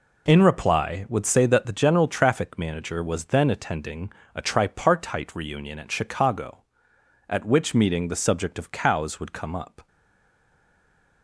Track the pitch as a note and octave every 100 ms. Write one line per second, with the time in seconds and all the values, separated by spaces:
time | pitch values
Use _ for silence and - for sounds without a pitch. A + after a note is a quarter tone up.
0 | _ _ - E3 F#3+ - - D#2+ D2 F2
1 | G2 A2 - B2+ B2 B2 - G2 C#3+ E3+
2 | D#3+ - C3 - - - D#2+ D#2 - E2+
3 | E2+ E2 E2 C3 D3 G2+ - E2 D2+ D2+
4 | F#2+ - _ - - A#2 G2+ - - F3
5 | - E2 D#2 E2+ D2+ C#2+ C#2+ D2+ - -
6 | A2 - C3+ F#2 - - _ _ _ _
7 | _ _ - G2 G2+ D3 - A#2+ G2+ F2
8 | F2 F2 - F2 F2+ - - - C#3 E2+
9 | D#2 - - - E2+ F2 - - _ _
10 | _ _ _ _ _ _ _ _ _ _
11 | _ _